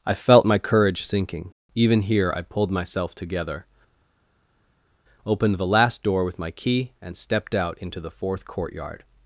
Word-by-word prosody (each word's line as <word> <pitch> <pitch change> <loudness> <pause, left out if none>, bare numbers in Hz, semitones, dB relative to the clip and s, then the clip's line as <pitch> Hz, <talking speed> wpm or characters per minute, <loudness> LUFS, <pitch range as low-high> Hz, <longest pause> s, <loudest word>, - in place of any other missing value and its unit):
I 105 - +1
felt 120 +3 +7
my 105 -1 +4
courage 100 -2 +2
sinking 95 -2 -4 0.2
even 115 -1 +4
here, 100 -3 +1
I 90 - -4
pulled 100 +3 -3
myself 90 -1 -4
together, 90 -2 -7 1.6
opened 105 -1 +1
the 95 0 -3
last 115 +4 +4
door 95 -3 +1
with 90 -1 -6
my 85 -2 -7
key 125 +8 -2
and 85 -1 -13
stepped 110 +4 -4
out 85 -4 -2
into 90 -1 -10
the 80 -1 -10
fourth 95 +3 -6
courtyard. - - -9
95 Hz, 160 wpm, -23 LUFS, 90-110 Hz, 1.6 s, felt